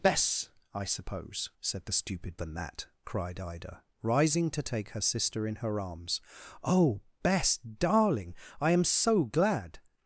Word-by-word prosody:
"Bess - - +4 0.2
I 100 - -4
suppose," - - -4
said - - -3
the - - +2
stupid 90 -2 -6
than 80 -2 -8
that," 80 -1 -8 0.2
cried 90 +1 -5
Ida 85 -2 -11 0.2
rising 155 +8 +3
to 150 - -3
take 110 -6 -5
her 110 - -8
sister 110 0 +1
in 110 +3 -7
her 105 -2 -1
arms, 85 -2 -4 0.5
"oh! 165 - +4 0.2
Bess 190 -2 +4
darling, 125 - +1 0.2
I 155 +3 +3
am 175 0 +5
so 210 +1 +5
glad." 150 - 0
110 Hz, 150 wpm, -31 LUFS, -, 0.5 s, am